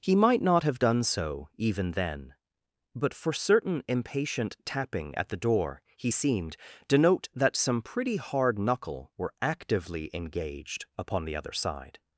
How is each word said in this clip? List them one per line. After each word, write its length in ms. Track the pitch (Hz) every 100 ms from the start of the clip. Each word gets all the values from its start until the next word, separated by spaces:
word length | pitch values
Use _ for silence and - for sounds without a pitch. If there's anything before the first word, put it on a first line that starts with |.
He 140 | -
might 260 | 190 220 247
not 220 | 180 170
have 160 | 151 127
done 240 | 120 120
so 460 | 117 - 78 71 69 -
even 340 | 110 98 92
then, 420 | 85 87 73 67 _ _ _ _ _ _
but 180 | 117 135
for 180 | - 165
certain 520 | 151 - 214 - 160 -
impatient 720 | 123 113 139 147 - 110 -
tapping 480 | - 135 131 90 76
at 140 | - -
the 80 | 90
door 440 | 117 110 78 69 _
he 140 | _ 120
seemed 500 | - 143 110 80 - - - -
denote 420 | 139 165 190 -
that 220 | 127 135 -
some 260 | - 120
pretty 320 | - 240 254
hard 420 | 202 - 139 127 104
knuckle 540 | 104 127 - 67 - -
were 180 | 90 _
actively 680 | 135 160 - 104 82 85 76
engaged 760 | 85 82 85 80 71 69 - - -
upon 280 | - 95
the 100 | 80
other 160 | 73 -
side. 480 | - 90 71 67 - _